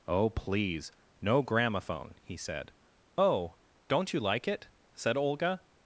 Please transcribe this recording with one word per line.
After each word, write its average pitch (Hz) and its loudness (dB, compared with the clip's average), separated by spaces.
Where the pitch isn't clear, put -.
"Oh 95 2
please, 98 -2
no 113 4
gramophone!" 110 -2
he 87 -10
said. 73 -8
"Oh, 135 2
don't 175 0
you 160 0
like 107 0
it?" 202 -6
said 117 0
Olga. 147 0